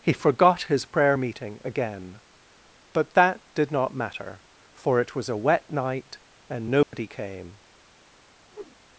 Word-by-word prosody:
He 165 - +2
forgot 175 +6 +5
his 140 -5 -1
prayer 140 -3 +4
meeting 115 -5 -5
again, 105 -6 -6 0.7
but 160 -2 -1
that 180 0 +6
did 150 -3 0
not 135 -3 -1
matter, 115 -7 -8 0.3
for 120 - +1
it 120 - -6
was 130 - -5
a - - -3
wet 105 - +2
night 130 -3 -5 0.3
and 115 -1 -7
nobody 135 -4 +1
came. 95 -3 -12
130 Hz, 135 wpm, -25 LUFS, 110-145 Hz, 0.7 s, that